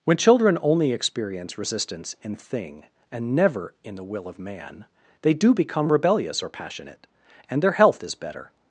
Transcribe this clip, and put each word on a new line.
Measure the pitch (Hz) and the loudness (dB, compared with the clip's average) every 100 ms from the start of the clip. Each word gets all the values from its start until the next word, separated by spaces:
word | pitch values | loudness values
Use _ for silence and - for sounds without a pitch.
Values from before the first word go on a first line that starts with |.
When | - 170 | 2 4
children | 233 247 220 165 | 6 6 4 2
only | 147 160 147 | 2 2 2
experience | 117 - - 104 92 90 - | 0 -4 -4 -6 -6 -10 -8
resistance | 101 110 - 85 85 - | -6 -6 -6 -8 -12 -12
in | 110 | -10
thing | 104 - 123 82 76 - _ _ | -10 -8 -8 -8 -16 -20 _ _
and | 120 117 | -8 -2
never | 135 190 113 85 _ | 2 2 0 -10 _
in | 110 | -16
the | 95 | -12
will | 95 104 90 | -8 -8 -8
of | 87 | -12
man, | 92 95 71 78 - _ _ _ | -12 -12 -14 -16 -20 _ _ _
they | 156 | 0
do | 151 220 | 4 4
become | 220 160 156 151 | 4 0 -2 2
rebellious | 151 170 208 85 - | 2 2 0 -2 -6
or | 92 | -8
passionate, | - 78 - 71 - _ _ _ - _ | -10 -12 -12 -16 -20 _ _ _ -20 _
and | 135 | 0
their | 185 | 0
health | 185 214 - | 6 6 6
is | 85 | -10
better. | - 82 69 64 _ _ | -10 -10 -12 -18 _ _